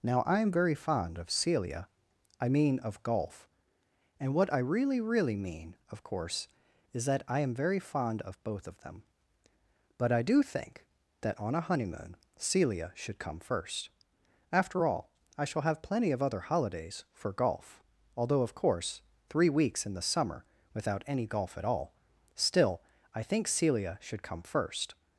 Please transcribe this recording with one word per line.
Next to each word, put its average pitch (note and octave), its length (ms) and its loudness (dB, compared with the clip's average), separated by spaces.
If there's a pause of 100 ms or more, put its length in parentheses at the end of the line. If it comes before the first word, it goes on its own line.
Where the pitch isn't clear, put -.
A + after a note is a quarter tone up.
Now B2 220 2
I F#3+ 140 4
am A3 120 2
very F3 240 2
fond F2+ 420 -2
of E2+ 120 -10
Celia F#2 580 0 (520)
I B2 100 2
mean C#3 300 4
of - 240 -6
golf, G#2 440 -2 (720)
and C3+ 140 -2
what F3+ 180 4
I D3 60 10
really A#3 420 2
really A3 360 4
mean, E2+ 400 -6 (160)
of A2+ 120 -12
course, - 440 -4 (440)
is A#2 140 -4
that C3+ 220 2
I C3 140 0
am C3 120 0
very E3+ 260 0
fond A#2 440 -2
of F#2+ 200 -12
both G#2 240 -6
of F#2+ 140 -16
them. A#2 220 -16 (960)
But A#2+ 120 2
I A#2 120 4
do B3 180 6
think - 460 -6 (340)
that - 180 -2
on G#2+ 140 -2
a E3 80 0
honeymoon F2 560 -4 (180)
Celia G#2 600 0
should - 240 -10
come D#2+ 200 -8
first. - 500 -4 (600)
After F3 360 2
all, - 240 -2 (260)
I D3 80 0
shall C#3+ 160 -2
have D#3 220 0
plenty A3 280 0
of C3 120 0
other A#2 180 -2
holidays F#2+ 720 -4
for - 180 -6
golf... - 520 -2 (340)
although, B2+ 240 2
of A#2 140 -2
course, - 480 0 (260)
three E3+ 200 4
weeks C#3+ 360 2
in G#2 80 -6
the F2+ 80 -6
summer A2+ 420 0 (280)
without G#2+ 340 -2
any C3 200 -2
golf G#2 320 -4
at - 80 -6
all G#2 260 -2 (440)
Still, G#2+ 460 2 (320)
I A2+ 80 -4
think G#3 260 -2
Celia G#2 520 0
should - 220 -10
come E2+ 200 -10
first. - 520 -4 (240)